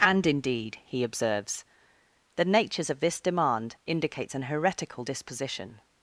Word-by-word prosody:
And 190 -2 +8
indeed, 130 -8 +1
he 125 -1 -2
observes, 110 -3 -1 0.7
the 175 - +5
natures 190 -5 +3
of 145 -3 -2
this 170 0 +2
demand 165 -11 +2
indicates 160 -3 -2
an 135 -1 -4
heretical 150 -2 -1
disposition. 125 -3 -6
145 Hz, 130 wpm, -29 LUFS, 120-170 Hz, 0.7 s, And